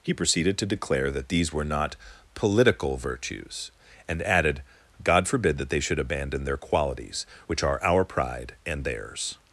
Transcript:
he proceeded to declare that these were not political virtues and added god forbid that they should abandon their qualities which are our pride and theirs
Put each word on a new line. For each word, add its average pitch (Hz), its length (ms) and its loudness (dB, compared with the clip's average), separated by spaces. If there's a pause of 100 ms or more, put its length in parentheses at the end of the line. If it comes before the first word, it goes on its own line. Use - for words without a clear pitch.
he 175 120 -4
proceeded 87 440 2
to - 80 0
declare 69 460 0
that 67 180 -6
these 85 240 2
were 76 120 -2
not 76 300 -2 (380)
political 101 640 4
virtues 62 720 -8 (360)
and 82 160 -2
added 78 400 2 (400)
god 87 240 6
forbid 90 320 2
that 69 100 -4
they 76 100 0
should 71 200 -2
abandon 69 440 -4
their 69 140 -2
qualities 69 680 -2 (220)
which 85 160 -2
are 69 200 0
our 92 220 4
pride 62 500 -6 (100)
and 73 200 -6
theirs 52 540 -8 (140)